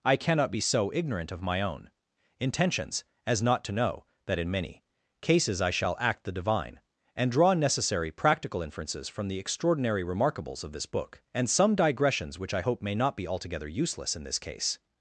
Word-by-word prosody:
I 130 +1 +6
cannot 155 0 +2
be 110 - -3
so 100 - +3
ignorant 125 - -3
of 95 0 -9
my 90 0 0
own 95 -9 -5 0.5
Intentions, 160 +8 0 0.2
as 115 -2 +2
not 125 +1 +3
to 110 - -5
know, 115 +2 -1 0.2
that 95 -3 -1
in 85 0 -2
many 95 -4 -4 0.4
Cases 160 - +3
I 90 - +3
shall 90 - 0
act - - +1
the - - -6
Divine, 95 - -2 0.4
and 125 +1 +1
draw 170 +9 +7
necessary 130 - +2
practical 150 - +1
Inferences 80 0 -7
from 105 -2 -6
the 95 -1 -4
extraordinary 115 - +1
Remarkables 90 +1 -1
of - - -10
this - - -6
Book, - - -6
and 125 -1 0
some 205 +3 +6
Digressions 140 - +2
which 95 0 -6
I - - 0
hope 120 -3 -1
may 100 0 -2
not 130 +5 +1
be 95 -3 -6
altogether 90 -4 -5
useless 75 - -2
in - - -11
this - - -1
Case. - - -2
105 Hz, 190 wpm, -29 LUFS, 90-140 Hz, 0.5 s, draw